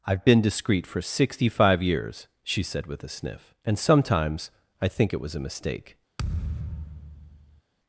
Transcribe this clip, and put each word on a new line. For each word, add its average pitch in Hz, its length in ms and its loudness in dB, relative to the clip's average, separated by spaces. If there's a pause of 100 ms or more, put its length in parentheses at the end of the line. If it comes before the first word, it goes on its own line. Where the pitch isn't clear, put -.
"I've 98 220 -2
been 117 180 8
discreet 101 460 0
for - 140 -6
sixty - 480 -2
five 95 340 4
years," 69 460 -2 (160)
she - 180 -4
said - 240 -6
with 71 160 -10
a - 60 -12
sniff, - 440 -10 (120)
"and 107 120 2
sometimes 85 720 2 (320)
I 98 60 0
think 98 260 0
it - 60 -4
was 76 160 -8
a 76 60 -4
mistake!" - 560 -8 (1900)